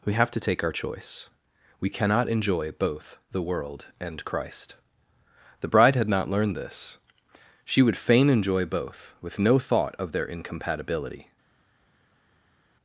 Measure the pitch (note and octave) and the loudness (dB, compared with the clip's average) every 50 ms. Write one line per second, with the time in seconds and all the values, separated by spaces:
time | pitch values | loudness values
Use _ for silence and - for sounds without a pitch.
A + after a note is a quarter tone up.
0 | _ G#2+ G#2 A2+ A#2 - - A2+ - G#2+ F#2 - - E2 D#2 - - - - - | _ 0 2 2 2 2 0 -2 0 0 -2 0 -2 -4 -4 -4 -6 -8 -8 -10
1 | - - - - - - _ _ _ _ _ _ _ _ _ _ F#2+ F#2+ - - | -10 -10 -10 -10 -10 -16 _ _ _ _ _ _ _ _ _ _ -4 -4 -2 0
2 | A2+ G2+ G#2 A#2 B2 - A2+ A2 G2 G2+ F#2 E2 D#2 D#2 D#2 _ G2 F2 D2 D2+ | 2 2 2 2 2 0 0 0 0 0 0 0 -2 -4 -2 _ -2 -2 -2 -6
3 | - - - _ _ _ - F#2+ E2+ E2+ F2+ E2 C#2+ C#2+ C#2+ C#2+ - - _ _ | -12 -18 -20 _ _ _ -4 -4 -2 -2 -2 -4 -4 -6 -10 -12 -14 -18 _ _
4 | F2 E2+ D#2+ D#2 - - - D#2+ C2+ C#2+ - - - - - _ _ _ _ _ | -10 -10 -8 -10 -8 -6 -6 -6 -6 -6 -8 -10 -10 -10 -12 _ _ _ _ _
5 | _ _ _ _ _ _ _ _ - - _ _ - - - G#2+ A2+ C3 C3+ B2+ | _ _ _ _ _ _ _ _ -20 -20 _ _ -6 2 6 8 8 8 6 2
6 | A2 G#2 G2 F#2+ C#2 B1 F#2+ G#2 G#2+ G#2+ F2 D2 B1+ - - - - - - _ | 0 2 2 0 0 0 0 0 0 0 -2 -4 -8 -10 -10 -10 -10 -10 -12 _
7 | _ _ _ _ _ _ _ - - - _ _ _ - - C3+ C3 A#2 G2 - | _ _ _ _ _ _ _ -20 -20 -20 _ _ _ 0 4 4 4 4 4 0
8 | - - A#2 B2 C#3 C#3+ C3 A2+ F#2 G2 F#2 F#2 F#2 E2 F2 E2+ C2 C2+ - - | 2 4 6 6 6 6 4 4 2 2 0 0 0 -2 -2 -4 -4 -6 -12 -18
9 | - - - _ - E2+ - - G2 G#2+ B2+ C3+ - - B2 G#2 D2+ C2+ - - | -20 -20 -20 _ -12 -8 -2 2 4 4 4 4 4 2 0 0 0 -2 -4 -6
10 | F2+ D#2+ F2+ F2 D#2 - E2 E2+ D#2+ - F2 D#2+ - E2+ D#2+ D2+ D2+ - E2 D#2 | -6 -4 -2 -4 -4 -4 -8 -10 -8 -8 -10 -6 -4 -4 -4 -4 -4 -4 -4 -4
11 | C#2+ B1+ - - - _ _ _ _ _ _ _ _ _ _ _ _ _ _ _ | -4 -6 -10 -14 -18 _ _ _ _ _ _ _ _ _ _ _ _ _ _ _
12 | _ _ _ _ _ _ _ _ _ _ _ _ _ _ _ _ | _ _ _ _ _ _ _ _ _ _ _ _ _ _ _ _